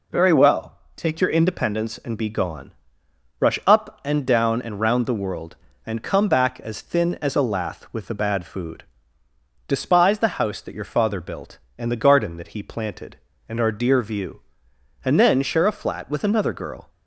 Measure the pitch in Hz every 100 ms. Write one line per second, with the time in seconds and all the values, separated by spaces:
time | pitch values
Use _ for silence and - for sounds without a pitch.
0 | _ - 185 151 147 92 - _ _ -
1 | 165 160 185 160 165 - 113 104 113 -
2 | 117 107 107 107 90 76 69 _ _ _
3 | _ _ _ _ 123 - - 208 - -
4 | 139 147 131 117 117 113 117 101 110 123
5 | 120 110 98 85 82 - - _ - 113
6 | - 196 208 135 127 - - 107 - 170
7 | 170 175 143 151 127 98 85 - - 117
8 | - 101 104 98 85 98 82 - - _
9 | _ _ _ _ _ _ - 135 - 175
10 | 180 214 208 - 113 104 - - 101 120
11 | 110 95 87 80 67 - _ - 117 113
12 | 139 143 101 85 85 107 95 - 110 -
13 | - - _ _ - 117 113 107 123 135
14 | 107 104 90 - _ _ _ _ _ _
15 | 127 151 233 131 135 165 185 - 107 87
16 | 82 147 202 214 147 92 80 67 - _